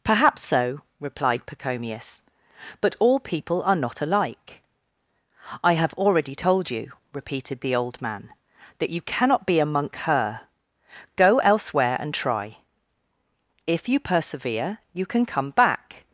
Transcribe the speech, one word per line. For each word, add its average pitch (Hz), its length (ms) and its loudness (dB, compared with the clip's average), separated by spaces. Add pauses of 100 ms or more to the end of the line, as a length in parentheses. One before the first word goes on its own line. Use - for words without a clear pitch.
"Perhaps 226 380 2
so," 127 400 -2 (180)
replied 131 460 -2
Pachomius; 117 760 -8 (600)
"but - 180 0
all 254 200 4
people 175 440 -4
are 190 120 2
not 131 260 -4
alike." 156 640 -4 (1000)
"I 175 100 4
have 165 200 0
already 170 420 2
told 185 360 0
you," 113 220 -8 (180)
repeated 135 480 -8
the 127 160 -2
old 123 240 -4
man, 110 320 -8 (460)
"that - 120 -4
you 170 120 -6
cannot - 440 0
be 170 140 4
a 151 60 4
monk 147 300 -4
her. 113 460 -2 (760)
Go 185 240 6
elsewhere 143 600 2
and 151 140 -6
try; 107 440 -4 (1080)
if 165 220 -2
you 269 120 2
persevere 151 760 -2 (140)
you 185 140 -4
can 233 200 2
come 139 240 -4
back." - 640 0